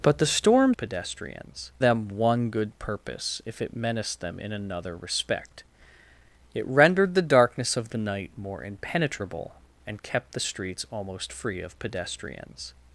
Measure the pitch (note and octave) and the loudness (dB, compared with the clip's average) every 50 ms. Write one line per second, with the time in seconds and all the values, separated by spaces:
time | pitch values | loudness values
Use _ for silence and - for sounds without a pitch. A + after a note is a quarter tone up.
0 | - D3 D3 - D#3 D3+ - - - G#3+ A#3 C4 C4+ C4 B3 - - G2+ F#2+ F2 | 6 4 4 4 2 2 2 4 6 6 8 8 6 6 4 2 -2 -6 -6 -8
1 | - - - - - - - - - - - - - - _ - B2 B2 A#2 A2+ | -6 -8 -10 -10 -12 -12 -12 -14 -16 -16 -14 -16 -16 -16 _ 4 4 6 6 4
2 | G#2+ G2+ G2 G2+ A2+ A#2 A#2 A#2+ A#2+ A2+ G#2+ A2 G#2+ G#2 - _ - - G#2 - | 0 -4 -2 2 4 4 4 4 2 0 0 0 -2 -2 -4 _ -6 -6 -6 -6
3 | _ - - - - - - - - A2+ - - A#2 - - A#2+ A2+ A#2 A#2 A2+ | _ -10 -10 -6 -6 -8 -8 -8 -10 -12 -6 -6 -6 -6 -4 -4 -2 -2 -2 -2
4 | G#2 - - - - E2+ F#2 F#2+ - G#2 G#2+ G2+ G2+ G2 F#2 F2 E2+ F2+ E2+ E2+ | -4 -6 -6 -6 -8 -8 -8 -8 -8 -8 -8 -6 -6 -6 -6 -6 -6 -8 -10 -10
5 | F2 F2+ - - - - A2+ - - - _ - - _ _ _ - - - - | -8 -6 -4 -4 -2 -2 -4 -4 -4 -12 _ -20 -20 _ _ _ -20 -20 -20 -20
6 | - - - - _ _ _ _ _ _ _ A#2+ - - C3 C#3 D3 E3+ F#3 F#3+ | -20 -20 -20 -20 _ _ _ _ _ _ _ -4 -4 2 8 8 8 8 8 4
7 | G3 F#3+ F3+ F#3 F3 D3+ D3 B2+ A#2+ A#2+ - - B2 - - B2+ A2+ - - A2+ | 2 4 2 0 2 6 8 8 8 6 2 -4 -4 -2 -2 -4 -4 -4 -4 -2
8 | G#2+ G#2 G2 G2 F#2 - - - G2 G2 G2 - - G2+ G2+ - - - - E3+ | -2 -2 -2 -4 -6 -8 -10 -10 -8 -8 -8 -8 -8 -10 -10 -10 -10 -4 0 0
9 | D#3+ C#3 - - G#2 F2 E2+ E2 - - - - - _ _ _ _ - G#2+ G#2 | 0 0 -2 -6 -8 -8 -6 -10 -10 -12 -14 -20 -20 _ _ _ _ -12 -10 -10
10 | - - - B2 - _ - B2 - - - - G2 F#2 F#2 - - _ A#2 G#2+ | -8 -2 -2 -2 -4 _ -8 -6 -6 -6 -6 -6 -6 -6 -6 -8 -10 _ -8 -8
11 | G2+ G2 F#2 F2+ - - - - - A#2 F#2+ F2+ F2 F2+ - - - G#2+ - F2+ | -8 -8 -8 -10 -10 -12 -12 -6 -6 -6 -4 -4 -8 -10 -10 -8 -8 -6 -6 -6
12 | F2 - - - - E2 - G1+ - - - - - - - - - - | -6 -6 -8 -10 -10 -12 -10 -12 -14 -16 -14 -16 -16 -16 -16 -20 -20 -20